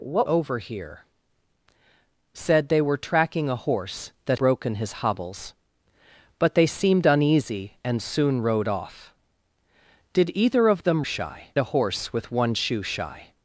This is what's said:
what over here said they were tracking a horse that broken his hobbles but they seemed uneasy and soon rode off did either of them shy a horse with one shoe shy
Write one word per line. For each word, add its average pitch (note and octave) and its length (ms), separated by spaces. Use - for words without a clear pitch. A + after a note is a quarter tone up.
what E3 260
over D3 340
here G2 460
said D#3 340
they D#3 140
were C#3+ 160
tracking D#3+ 520
a B2+ 60
horse A2 560
that B2+ 140
broken C3 420
his G#2 160
hobbles F#2 600
but E3+ 160
they E3+ 100
seemed F#3 400
uneasy D3 800
and A#2+ 160
soon C#3 400
rode A2 260
off F#2+ 460
did F3 180
either A#3 360
of F#3+ 160
them D#3+ 200
shy D2+ 560
a B2+ 120
horse A2+ 420
with A#2 200
one A#2+ 220
shoe G#2+ 280
shy - 480